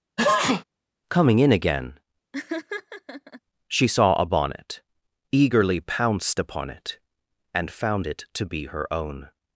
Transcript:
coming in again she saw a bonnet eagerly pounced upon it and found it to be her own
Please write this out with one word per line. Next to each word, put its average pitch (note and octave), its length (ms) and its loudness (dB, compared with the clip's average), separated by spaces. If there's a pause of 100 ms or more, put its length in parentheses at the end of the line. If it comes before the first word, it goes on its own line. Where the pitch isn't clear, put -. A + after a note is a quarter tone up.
(1080)
coming C3+ 300 4
in C#3 120 6
again D2 480 0 (1700)
she - 180 0
saw G2+ 280 4
a F2+ 120 2
bonnet D2+ 560 -4 (500)
eagerly A#2 480 4
pounced A2 600 -2
upon C#2 300 -8
it - 280 -14 (560)
and E2+ 160 -4
found G#2 380 -4
it - 180 -8 (100)
to G2+ 120 -6
be D#2 200 -8
her D2+ 260 -8
own D2 380 -8 (260)